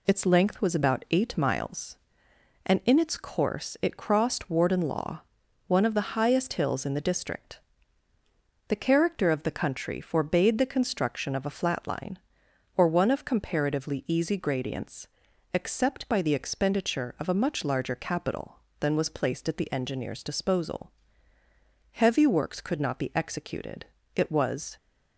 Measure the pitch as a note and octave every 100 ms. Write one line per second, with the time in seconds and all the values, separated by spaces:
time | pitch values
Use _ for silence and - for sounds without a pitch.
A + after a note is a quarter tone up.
0 | - G3 F#3 F3+ G#3 - F#3 E3 C#3 C3
1 | - E3+ A3 - C3+ C2+ A1 - - -
2 | _ _ _ _ _ _ - - - C#4
3 | D#4+ - - - C#3+ - - - F#3+ -
4 | - G#3 B3 - - E3 F3 F3+ D#3 -
5 | - E3 _ _ _ _ _ F#3 A3 G#3+
6 | G3+ A3+ A3+ C4 - - C3+ C3 C#3+ C#3
7 | F3+ F3+ - - _ - _ _ _ _
8 | _ _ _ _ _ _ _ G#3 - C#4
9 | E4 - F3+ D3+ D#3 - C#3+ C3+ - -
10 | - D#3+ D3+ F3 G3+ A3 C4 C4 - -
11 | B2+ - - C3+ C#3+ - F3 F3 - -
12 | - F#3 _ _ _ _ _ - E3+ E3
13 | G3+ C#4 - A3+ - D#3+ C#3+ C#3 C#3+ C#3
14 | - E3 E3 G3+ D3+ C3 - - - -
15 | - _ _ _ _ F3+ - - B3+ -
16 | - G#3+ D#3 C#3+ - - G3 G3 - -
17 | B2 - D#3+ F#3 C4 - D3+ C3+ C3 B2
18 | - F3 - - - - _ _ D3 D3+
19 | D#3+ - C3+ C3+ - - - C3+ B2+ C3
20 | G#2+ G#2 - - - F#3 D#3+ - - _
21 | _ _ _ _ _ _ _ _ _ -
22 | A3+ A#3 D4+ E3+ - - - D#3 C3+ B2+
23 | C3+ - - - - - - - - _
24 | _ - - D3+ B2 B2+ - - _ _
25 | _